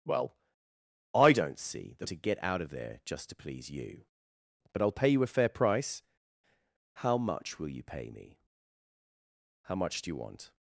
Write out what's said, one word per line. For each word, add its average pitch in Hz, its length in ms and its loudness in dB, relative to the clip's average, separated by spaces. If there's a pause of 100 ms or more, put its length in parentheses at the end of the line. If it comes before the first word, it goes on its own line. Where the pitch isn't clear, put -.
Well, 64 300 -2 (760)
I 143 200 10
don't 76 260 2
see - 400 -10
that 90 100 -6
To 90 100 -6
get 101 260 -2
out 92 200 0
of 73 80 -6
there 57 340 -8
just - 260 -8
to - 60 -12
please 65 340 -10
you." 60 360 -10 (640)
"But 98 100 0
I'll 104 100 4
pay 135 160 2
you 135 140 4
a 127 40 4
fair 120 220 2
price." 113 540 0 (920)
"How 123 220 2
much 110 400 -4
will 78 100 -4
you 65 140 -8
pay 60 280 -10
me?" 52 280 -16 (1300)
"How 92 120 -6
much 90 260 -4
do - 80 -10
you 80 60 -6
want?" 53 360 -12 (180)